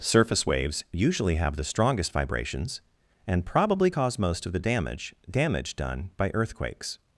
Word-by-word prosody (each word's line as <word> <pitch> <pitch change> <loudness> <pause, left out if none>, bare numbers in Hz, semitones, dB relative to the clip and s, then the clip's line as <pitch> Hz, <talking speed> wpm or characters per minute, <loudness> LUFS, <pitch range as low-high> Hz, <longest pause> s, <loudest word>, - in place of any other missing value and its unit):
Surface 115 -4 +5
waves 70 +4 0
usually 100 - +2
have 75 -2 -1
the 75 - -3
strongest - - +2
vibrations 70 -2 -3 0.5
and 90 -1 0
probably 190 - +4
cause 130 -7 0
most 85 -4 -1
of 90 - -6
the 90 - 0
damage 115 +6 -2 0.2
damage - - 0
done 65 +7 -6
by 95 -1 0
earthquakes. 110 0 -4
95 Hz, 150 wpm, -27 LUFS, 80-120 Hz, 0.5 s, Surface